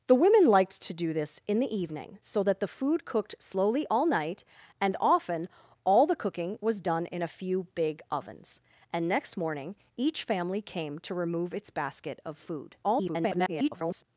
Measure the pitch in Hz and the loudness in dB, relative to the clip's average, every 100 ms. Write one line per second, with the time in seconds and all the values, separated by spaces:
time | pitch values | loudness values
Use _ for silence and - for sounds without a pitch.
0 | - 254 359 440 311 196 190 - - 165 | 6 6 8 8 8 6 4 -4 -10 -4
1 | 165 156 - - - 208 269 214 170 151 | -2 -2 -4 -6 -2 0 0 -2 -4 -8
2 | - 190 - 214 196 190 202 - 269 330 | -12 -14 -4 0 2 0 -2 -2 -2 -2
3 | - 220 - - - 190 202 254 - 226 | 0 -4 -4 -12 -6 0 2 0 0 0
4 | 330 185 151 - - - - _ 196 190 | 2 0 -2 -8 -14 -20 -20 _ -2 2
5 | 240 339 - 165 175 - - _ - 202 | 2 2 2 -4 -6 -12 -20 _ 4 6
6 | 277 - 202 - 170 214 214 208 170 165 | 6 2 -2 -4 -6 -2 -2 -2 0 0
7 | 170 175 165 - 185 185 180 - 156 151 | -2 -4 -6 -6 -4 -2 -4 -2 -2 -2
8 | - 143 110 98 - - _ _ _ 170 | -6 -6 -6 -16 -18 -20 _ _ _ -2
9 | 170 220 - - 160 147 139 202 _ - | 0 0 -2 -4 -4 -4 -8 -14 _ -2
10 | 277 - - 190 175 196 202 180 151 147 | -2 -2 -2 -2 0 -4 -4 -6 -6 -8
11 | - 180 170 170 175 190 - - 143 - | -6 -4 -2 -2 -4 -6 -8 -6 -6 -6
12 | 151 127 170 151 - 156 - - 196 254 | -10 -10 -10 -12 -10 -10 -10 -6 0 0
13 | 185 165 175 180 180 156 196 185 165 - | 0 0 0 0 0 0 -2 -2 -6 -6
14 | - | -14